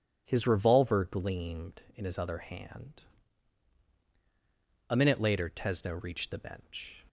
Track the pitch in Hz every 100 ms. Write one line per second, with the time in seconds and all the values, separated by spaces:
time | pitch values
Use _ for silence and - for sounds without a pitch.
0 | _ _ _ 123 120 107 113 127 127 101
1 | 90 101 95 92 85 82 82 - - -
2 | 92 90 90 82 - 90 98 113 123 -
3 | - _ _ _ _ _ _ _ _ _
4 | _ _ _ _ _ _ _ _ _ 120
5 | 143 - 107 101 85 - 104 92 95 85
6 | 90 87 - - - - - - - -
7 | -